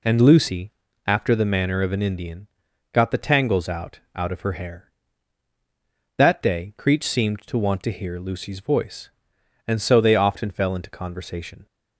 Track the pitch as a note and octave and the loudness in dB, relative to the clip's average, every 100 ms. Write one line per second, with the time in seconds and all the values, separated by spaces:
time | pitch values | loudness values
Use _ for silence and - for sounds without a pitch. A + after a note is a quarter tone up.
0 | A2+ A#2 B2 D#3+ - F2+ G2 _ _ _ | 0 6 8 8 6 -8 -10 _ _ _
1 | - G#2 - A2+ G#2 F#2+ F#2 F#2+ F#2+ G2 | -2 -2 2 0 2 0 0 -2 -2 -2
2 | G2+ F2+ E2+ E2+ G#2 _ _ _ _ B2 | -2 -4 -8 -12 -18 _ _ _ _ 0
3 | A#2 A#2+ - C#3+ B2+ F#2+ F2 E2+ E2+ - | 0 -2 0 0 2 0 -2 -8 -10 -16
4 | _ - F2 F2+ - F2 F2 F2 _ _ | _ -8 -6 -4 -6 -6 -10 -14 _ _
5 | _ _ _ _ _ _ _ _ _ _ | _ _ _ _ _ _ _ _ _ _
6 | _ - C#3+ - A2 E2+ F#2+ - C#3+ D3+ | _ 2 2 4 -2 -2 -8 -4 0 0
7 | - - G#2+ G#2 - B2 G2+ F#2+ - - | 0 -2 -2 -4 -6 -2 -2 -2 -4 -6
8 | F#2 F2 F#2 F#2 - F#2+ - C3+ - - | -8 -8 -8 -8 -8 -10 -2 -2 -2 -14
9 | - _ _ _ _ _ - A2+ - A#2+ | -20 _ _ _ _ _ -4 -4 4 6
10 | A2 G#2+ G2+ - G#2 - F#2+ F#2 - - | 6 4 4 0 -8 -2 -4 -4 -10 -12
11 | F2+ F2 - F2 - - - _ _ | -10 -10 -10 -10 -10 -18 -20 _ _